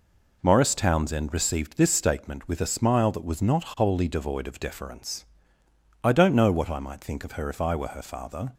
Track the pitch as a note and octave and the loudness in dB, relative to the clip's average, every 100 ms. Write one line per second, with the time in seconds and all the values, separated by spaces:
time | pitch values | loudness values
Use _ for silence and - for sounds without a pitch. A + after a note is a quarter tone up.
0 | _ _ _ _ F#2 G#2 C#3 - F#2+ D#2+ | _ _ _ _ 4 6 4 2 2 2
1 | D#2 D#2 D2+ E2 - E2 D2+ - E3 - | 2 -2 -2 -2 -2 -2 -4 0 2 2
2 | - D2 - C#2+ - C3 F2 - A2+ B2 | 0 0 -6 -12 -6 -4 -4 0 2 4
3 | A2 E2+ E2 D#2+ G2 D#3+ - - G#2+ F2+ | 2 0 -6 0 2 0 -2 0 2 2
4 | F2 D#2+ D2 C2+ C2 - C#2+ - C#2 A#1+ | 0 -2 -4 -6 -6 -8 -10 -10 -14 -12
5 | - - - _ _ _ _ _ _ _ | -12 -14 -16 _ _ _ _ _ _ _
6 | A#2 B2 F#3+ B2+ A2 E2 D#2+ C#2+ C2+ C#2 | 0 4 6 6 4 4 -2 -4 -8 -12
7 | - C#2+ D2 - D2 - E2 E2 C#2 C2+ | -8 -8 -8 -8 -8 -4 -2 -2 -6 -10
8 | - C2+ B1+ D#2 B2+ | -12 -12 -12 -8 -8